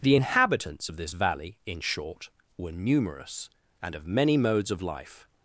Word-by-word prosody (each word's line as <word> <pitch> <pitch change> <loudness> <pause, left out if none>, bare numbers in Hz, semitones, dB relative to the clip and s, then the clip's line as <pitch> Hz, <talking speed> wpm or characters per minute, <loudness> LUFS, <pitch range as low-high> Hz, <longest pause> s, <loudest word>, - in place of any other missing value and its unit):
The 135 0 +7
inhabitants 140 - +3
of 80 - -12
this 85 0 -7
valley, 90 +2 -2
in 85 -2 -7
short, - - -4 0.3
were 85 -2 -8
numerous, 110 - -1 0.3
and - - -7
of 75 - -13
many 140 - +4
modes 110 -6 +2
of 100 -3 -4
life. 90 - -9
100 Hz, 165 wpm, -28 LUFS, 85-135 Hz, 0.3 s, The